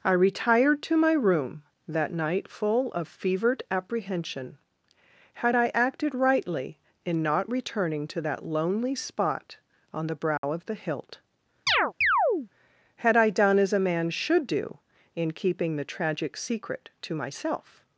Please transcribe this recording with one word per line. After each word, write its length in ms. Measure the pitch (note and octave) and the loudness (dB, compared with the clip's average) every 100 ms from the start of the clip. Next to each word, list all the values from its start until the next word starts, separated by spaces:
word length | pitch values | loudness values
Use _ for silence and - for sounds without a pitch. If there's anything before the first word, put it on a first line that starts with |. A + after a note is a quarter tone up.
I 100 | F#3 | 2
retired 680 | F#3 F#3+ F#3+ - A#3 C#4 D4 | 4 4 2 2 4 4 2
to 140 | - D#4+ | 2 2
my 140 | D#4+ | 4
room 500 | D#4+ G#3 E3+ B2+ D3+ _ _ - | 4 4 2 0 -8 _ _ -6
that 240 | D#3 D3+ | -2 -2
night 360 | E3 D#3 F#3 - | -2 -2 -2 -4
full 440 | - G#3 A3+ C4 | -4 0 0 -2
of 140 | F3 D#3+ | -4 -8
fevered 540 | - F#3+ F#3 A3+ B3+ - | -4 -2 0 0 -2 -2
apprehension. 880 | F#3+ F#3 A#3 F#3 F3+ E3 C#3 C3 C#3 _ _ _ _ _ _ _ | -4 -2 -6 -4 -4 -4 -8 -10 -14 _ _ _ _ _ _ _
Had 200 | - A#3+ | -2 0
I 160 | A#3+ A#3+ | 2 2
acted 400 | A#3 B3+ - D4+ | 2 0 0 -4
rightly 640 | C4 C4 C4+ - D#3 C#3 D#3 _ _ | 2 2 2 0 -4 -6 -12 _ _
in 180 | - E3 | -4 -2
not 240 | D#3 D#3 G3 | 2 0 0
returning 580 | B3+ - G#3+ E3+ D3+ D3+ | -6 -4 -4 -2 -2 -4
to 140 | F3 | -4
that 220 | D3+ C3 | -4 -4
lonely 500 | E3 D#3 E3 G#3 B3 | -4 -2 0 -2 -4
spot 640 | C4+ - - F3 C3+ - - _ _ _ | -6 -8 -2 -2 -2 -8 -20 _ _ _
on 140 | D#3 D#3+ | -6 -6
the 100 | D#3+ | -2
brow 360 | D#3+ D3+ C#3+ | -2 -2 -2
of 120 | E3 | -4
the 100 | - | -6
hilt? 440 | G#3+ - C#3 - - _ _ _ _ - B4 G#4 - C6+ C6+ E5 F#4 A3 _ _ _ _ _ | -8 -6 -6 -8 -20 _ _ _ _ -2 0 0 -2 2 4 4 2 -4 _ _ _ _ _
Had 200 | A#3 A3+ | 2 4
I 120 | A3 | 4
done 300 | F#3+ G3+ G3 | 4 4 6
as 140 | G3 | 4
a 60 | G3+ | 2
man 300 | F#3+ E3+ E3 | 2 0 -2
should 380 | - - E4+ C4 | -4 2 2 2
do 320 | D3 - - _ _ _ | -2 -2 -12 _ _ _
in 180 | - E3 | -4 -4
keeping 440 | D#3+ F#3+ F3 E3+ D3+ | 0 -2 0 -2 -2
the 80 | |
tragic 540 | C#3 - D#3+ D3+ D#3 - | -6 -4 -2 -2 -4 -6
secret 500 | - D#3+ - - - _ | -6 -6 -6 -10 -10 _
to 120 | - | -8
myself? 680 | D#3 C3 - D#4 C#4+ _ _ _ | -6 -6 -6 -6 -6 _ _ _